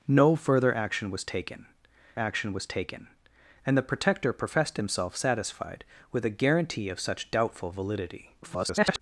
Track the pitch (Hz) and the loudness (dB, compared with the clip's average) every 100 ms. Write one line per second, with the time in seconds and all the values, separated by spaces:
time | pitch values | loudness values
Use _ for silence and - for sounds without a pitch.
0 | - 139 147 160 - 131 127 117 107 - | 6 8 8 6 4 4 4 2 -2 -4
1 | 104 95 - 95 - - - _ _ _ | -4 -6 -6 -6 -6 -14 -20 _ _ _
2 | _ - 110 - 107 95 - 98 90 - | _ -4 -4 -2 -4 -6 -4 -6 -6 -10
3 | - _ _ _ - _ - 135 127 - | -18 _ _ _ -20 _ 2 2 2 0
4 | - 190 131 - 110 160 151 - 101 - | 2 2 0 -2 -2 0 0 -4 -4 -2
5 | 90 - 131 113 98 - 82 90 - - | -4 -2 0 0 -4 -8 -12 -12 -18 -20
6 | _ 123 113 104 135 165 170 - 98 90 | _ -2 -2 2 2 4 0 -4 -6 -6
7 | - 95 - 110 113 - 90 95 95 104 | -6 -6 -2 0 0 -2 -8 -6 -4 -4
8 | 87 - - _ - - - 170 208 - | -6 -10 -18 _ -10 -6 -2 2 2 2